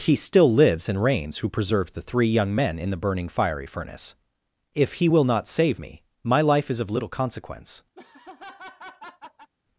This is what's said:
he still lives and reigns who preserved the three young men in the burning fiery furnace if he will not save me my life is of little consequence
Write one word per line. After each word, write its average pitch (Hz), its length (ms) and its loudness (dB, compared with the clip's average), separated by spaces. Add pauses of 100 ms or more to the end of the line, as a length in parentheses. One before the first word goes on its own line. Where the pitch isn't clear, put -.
he 156 140 4
still 156 360 4
lives 110 380 4
and 95 140 -2
reigns 92 340 -2
who 110 120 -4
preserved 101 440 -2
the 85 80 -10
three 120 260 0
young 104 280 0
men 101 240 -2
in 85 100 -4
the 95 80 -4
burning 90 320 -4
fiery 78 380 -2
furnace - 480 -8 (580)
if 143 200 0
he 175 140 2
will 160 200 6
not 117 240 0
save 160 320 0
me - 240 -16 (200)
my 123 180 2
life 147 280 2
is 117 100 -2
of 101 120 -4
little 107 180 -2
consequence - 720 -6 (2000)